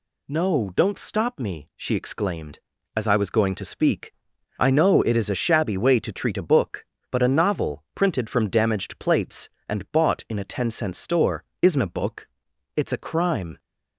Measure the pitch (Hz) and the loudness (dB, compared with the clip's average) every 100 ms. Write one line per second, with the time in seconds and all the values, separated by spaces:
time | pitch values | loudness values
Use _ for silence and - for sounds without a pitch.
0 | _ _ - 147 190 151 101 92 190 190 | _ _ -6 -2 2 0 0 2 2 0
1 | - 214 233 - 110 80 76 _ - 104 | -2 -2 -2 -4 -4 -4 -10 _ -2 -2
2 | - - 98 85 78 - _ _ _ 113 | -2 -4 -2 -2 -8 -14 _ _ _ -4
3 | 107 104 101 113 98 90 95 - 151 98 | 0 0 2 2 2 0 -8 0 0 0
4 | - _ _ _ _ - 131 135 185 160 | -8 _ _ _ _ -2 2 4 4 4
5 | - 117 104 98 - 160 135 95 120 123 | 4 0 0 -2 2 2 2 0 2 2
6 | - - 120 98 85 156 - - _ _ | 0 -4 -4 -4 2 2 2 -8 _ _
7 | _ - 123 139 185 165 82 69 _ - | _ 0 2 2 0 0 -2 -4 _ -2
8 | 196 139 117 123 110 110 113 107 - - | 0 0 -2 -2 0 2 2 0 -4 -6
9 | - 147 92 - - _ - 104 90 156 | 0 0 0 -8 -10 _ -6 -6 0 2
10 | 147 - - 104 98 - 120 - 104 - | 2 0 -4 -6 -6 -4 -4 -2 -4 -4
11 | - 170 113 80 _ _ 185 147 95 - | -2 2 2 0 _ _ 2 2 -2 -2
12 | 107 - - _ _ _ _ - 139 123 | -4 -6 -20 _ _ _ _ -6 -4 -6
13 | - 160 175 131 85 78 _ _ _ | -4 -2 0 -2 -4 -10 _ _ _